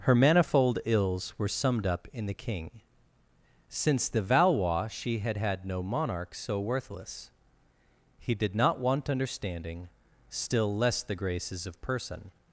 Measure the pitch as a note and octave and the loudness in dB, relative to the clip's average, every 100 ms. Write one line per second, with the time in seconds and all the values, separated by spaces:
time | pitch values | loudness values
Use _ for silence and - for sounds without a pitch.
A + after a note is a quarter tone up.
0 | - A#2+ C3+ F3 E3 C#3+ B2+ A#2 A#2 A2 | 6 6 8 6 6 4 4 2 2 4
1 | F#2+ F#2 - - G2+ - C3+ A#2+ F#2+ F2 | 4 0 -6 -4 -4 0 0 2 0 -2
2 | - - G#2 G2 - F#2+ D#2+ A2 _ _ | -4 -6 -6 -4 -4 -4 -6 -12 _ _
3 | _ _ _ _ _ _ _ - - C3 | _ _ _ _ _ _ _ -2 0 2
4 | - A2+ F#2+ C3+ F#3 C3 F2 E2+ G#2+ - | 0 -2 2 4 4 4 2 2 -2 -6
5 | A#2+ A2+ A2 G2+ G#2+ F#2+ F#2+ F#2 F#2 B2 | -4 -2 -2 -2 -2 -2 -4 -4 -2 -2
6 | D3+ F2 F2+ - - G2+ G2+ C3 - F#2 | -2 -4 -6 -10 -4 -2 -2 -4 -6 -14
7 | F#2 - - _ _ _ _ _ _ _ | -12 -14 -16 _ _ _ _ _ _ _
8 | _ _ - A2 G#2 G2+ C#3 - B2+ C#3 | _ _ -4 -2 0 2 2 2 0 0
9 | D3 C3 C3 - G2 F2 E2 E2+ F2+ _ | -2 -2 -4 -4 -6 -6 -8 -10 -12 _
10 | _ _ _ - - A#2+ G#2+ G#2 A#2+ - | _ _ _ -10 -2 0 2 2 0 0
11 | - F#2 F#2+ F2 - F#2 F2+ E2+ - B2+ | -6 -4 -2 -4 -6 -8 -8 -10 -6 -6
12 | - D#2+ F#2 _ _ | -6 -12 -14 _ _